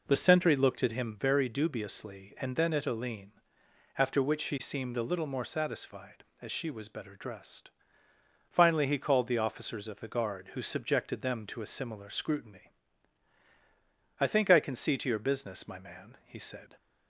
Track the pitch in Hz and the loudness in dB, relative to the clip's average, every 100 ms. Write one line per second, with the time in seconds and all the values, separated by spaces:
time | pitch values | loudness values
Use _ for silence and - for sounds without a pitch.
0 | - 139 - 180 175 139 131 - 120 113 | 4 4 8 8 6 4 4 4 -2 0
1 | 117 107 135 139 127 113 156 131 104 - | -4 -2 0 2 0 0 -2 -2 -2 -4
2 | 104 98 95 - 127 127 165 151 139 113 | -4 -12 -16 -8 -4 0 0 0 -2 -2
3 | 123 107 98 _ _ _ _ _ _ - | -4 -8 -12 _ _ _ _ _ _ 0
4 | 135 143 135 151 - 139 - 143 127 120 | 2 2 2 0 -2 -2 -2 -2 -4 -4
5 | 117 170 151 135 120 156 151 120 - 98 | -2 -2 -2 -4 -2 -2 -2 -4 -8 -12
6 | 90 - - _ 113 - 165 117 104 110 | -16 -20 -20 _ -6 -4 -4 -8 -10 -12
7 | 98 104 127 107 - - - _ _ _ | -12 -10 -10 -10 -12 -14 -14 _ _ _
8 | _ _ _ _ _ - 170 160 139 143 | _ _ _ _ _ 6 6 6 0 0
9 | - 131 120 117 110 - - 110 110 101 | 2 2 4 2 0 -2 -6 -6 -8 -10
10 | 107 123 113 95 - 131 - 135 113 135 | -6 -2 -2 -4 -8 -2 0 0 2 0
11 | - 113 131 117 107 - 104 - 123 107 | 0 -4 -2 -4 -6 -8 -4 -4 -4 -8
12 | 101 - - 151 120 92 - _ _ _ | -6 -4 -2 -4 -4 -20 -20 _ _ _
13 | _ _ _ _ _ _ _ _ _ _ | _ _ _ _ _ _ _ _ _ _
14 | _ _ 139 214 196 170 - 123 - 135 | _ _ 2 4 8 6 6 0 2 0
15 | 135 110 117 139 101 92 - 92 92 87 | 0 0 0 -2 -2 -6 -6 -10 -12 -16
16 | 104 127 _ 113 - 98 - - _ _ | -18 -20 _ -6 -6 -6 -16 -20 _ _